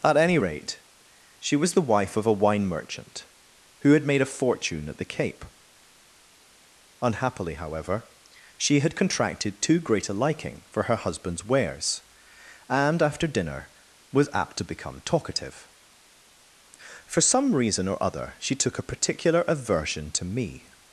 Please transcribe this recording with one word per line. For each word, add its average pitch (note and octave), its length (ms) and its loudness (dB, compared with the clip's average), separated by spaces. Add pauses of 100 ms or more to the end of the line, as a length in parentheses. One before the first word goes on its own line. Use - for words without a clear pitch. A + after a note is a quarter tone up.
At D3+ 140 4
any E3 220 4
rate, E2 440 -2 (580)
she - 180 0
was D#3+ 160 2
the F3 140 2
wife G#2 280 2
of G#2 100 0
a A2+ 80 6
wine G#2 340 4
merchant - 600 -8 (540)
who C#3 120 6
had D3+ 120 6
made C#3 160 2
a C3 120 0
fortune E2 560 -2
at - 80 -10
the - 80 -4
Cape. - 400 -6 (1600)
Unhappily, G#2+ 540 -2
however, D#2+ 520 -6 (500)
she D3 220 2
had D3+ 160 0
contracted G#2+ 680 -2
too E3 200 4
great A2 280 0
a G#2 40 -4
liking B2 560 -4
for G#2 140 -2
her A2+ 140 0
husband's F2 480 -6
wares, G2+ 580 -2 (680)
and C#3+ 340 2
after D3 240 0
dinner D#2 440 -4 (420)
was C#3+ 200 4
apt F#2+ 240 -2
to G2+ 80 -4
become C2+ 400 -10
talkative. - 640 -4 (1400)
For - 160 0
some B3+ 340 4
reason G#2 340 2
or - 120 -4
other C#2 380 -4
she - 160 -2
took - 240 -2
a - 40 -8
particular - 640 0
aversion E2 680 -2
to - 120 -4
me. F2+ 460 -6 (220)